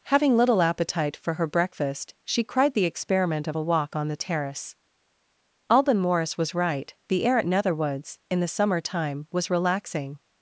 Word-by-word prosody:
Having 280 -2 +4
little 235 -4 +5
appetite 165 -3 0
for 165 - -4
her 165 0 -1
breakfast, 150 -5 -2
she 235 - +1
cried 265 +5 +2
the 205 -6 +2
experiment 170 -3 -1
of 155 - -4
a 160 - -2
walk 155 -2 0
on 150 0 -2
the 150 - -3
terrace. 145 -5 -5 0.9
Alban 260 -2 +5
Morris 175 -3 0
was 165 +1 -2
right; 170 -6 -2 0.2
the 185 -1 +1
air 250 0 +4
at 225 - +2
Netherwoods, 160 -7 -1
in 180 -1 +1
the 175 - 0
summer 190 0 +1
time, 150 -3 -4
was 180 0 -1
relaxing. 175 -5 -1
170 Hz, 175 wpm, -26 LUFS, 155-190 Hz, 0.9 s, little